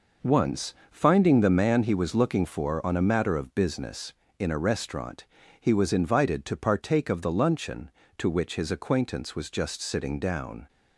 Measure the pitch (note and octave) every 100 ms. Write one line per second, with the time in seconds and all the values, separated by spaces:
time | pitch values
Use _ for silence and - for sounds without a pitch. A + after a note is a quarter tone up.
0 | _ _ B2 C#3 D2 - - - _ -
1 | D3 F#3+ F3+ C3 G2+ F#2 G#2+ A#2+ A2 F#2+
2 | E2+ A2 B2 G2+ E2+ - D2 D#2+ F2+ F2+
3 | F#2+ A2+ G#2 D#2 C2 - F2+ - B1 -
4 | - _ _ _ F2+ D2+ F2+ A2 - D2
5 | A#1+ - - _ - _ - G#2 F#2+ G2
6 | F2 A#2 C3 D2 - G#2+ A2+ G#2 - D#3
7 | - F2+ E2 E2+ D#3 D#3+ - A#1 C2+ _
8 | _ - G2 E2+ D#2+ - E2+ F#2 - C3
9 | B2 C#2+ - - D2 - D#2 - - E2+
10 | C2+ C#2+ F#2 E2+ B1 A1+ - _ _